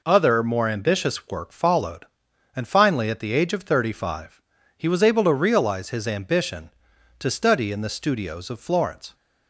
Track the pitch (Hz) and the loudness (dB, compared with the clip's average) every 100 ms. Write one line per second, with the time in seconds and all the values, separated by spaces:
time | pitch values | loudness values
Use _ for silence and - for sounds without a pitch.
0 | - 190 135 117 117 117 113 104 107 185 | 4 4 6 2 0 0 0 0 0 0
1 | 139 - - 87 85 - 170 175 87 78 | -2 -6 -10 -10 -10 0 2 2 -2 -10
2 | - _ _ _ _ - 117 190 208 147 | -20 _ _ _ _ -10 0 4 4 4
3 | 110 110 107 123 170 196 - 143 113 - | -2 -4 -2 0 0 -4 0 0 0 -4
4 | 87 80 78 _ _ _ _ _ 160 175 | -6 -6 -12 _ _ _ _ _ -2 2
5 | 214 226 185 135 180 233 110 95 95 120 | 4 4 2 2 2 2 0 -2 -6 -6
6 | 107 101 92 175 165 82 80 _ _ _ | -4 -4 -2 -2 -2 -10 -14 _ _ _
7 | _ _ 131 - 226 196 104 101 107 - | _ _ -6 0 0 2 0 -4 -6 -6
8 | 156 120 92 80 90 117 - 175 113 - | -4 -4 -4 -8 -10 -12 -2 -2 -2 -6
9 | - _ _ _ | -20 _ _ _